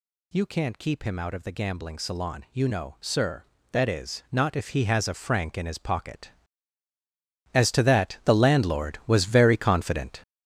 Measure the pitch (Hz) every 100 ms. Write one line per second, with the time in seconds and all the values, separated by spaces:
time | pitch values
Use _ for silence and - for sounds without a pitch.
0 | _ _ _ 180 202 - 143 - 156 151
1 | 113 92 87 92 - 90 101 90 80 78
2 | - 87 87 - - 127 131 98 69 -
3 | - - 98 62 _ _ _ 120 127 78
4 | 60 - _ 127 143 147 - 139 107 113
5 | 95 90 - 113 80 - 85 78 - 85
6 | - - - _ _ _ _ _ _ _
7 | _ _ _ _ _ 131 120 - 120 123
8 | 92 - - 107 127 147 92 73 76 -
9 | - 110 92 123 120 117 - 90 - 76
10 | 67 - _ _